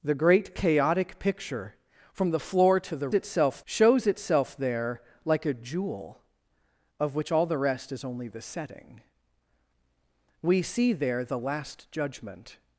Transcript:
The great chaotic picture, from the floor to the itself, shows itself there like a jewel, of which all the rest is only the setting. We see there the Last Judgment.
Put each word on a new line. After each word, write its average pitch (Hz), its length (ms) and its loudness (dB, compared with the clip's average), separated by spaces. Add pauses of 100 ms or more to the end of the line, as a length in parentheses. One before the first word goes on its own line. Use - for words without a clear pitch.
The 147 120 0
great 175 400 4
chaotic 165 640 2
picture, 120 560 -4 (360)
from 185 200 0
the 160 80 0
floor 185 400 4
to - 160 -6
the 135 160 -4
itself, - 540 2
shows 233 400 4
itself 160 500 0
there 120 460 -4 (240)
like 156 180 0
a 143 120 0
jewel, 120 680 -8 (800)
of 143 160 -2
which 151 160 -4
all 165 160 2
the 160 100 -2
rest 135 340 -2
is 131 120 -8
only 123 240 -8
the 110 140 -12
setting. - 600 -12 (1400)
We 180 180 4
see 240 320 0
there 127 300 -2
the 123 160 -6
Last 143 500 -8
Judgment. 120 680 -10 (180)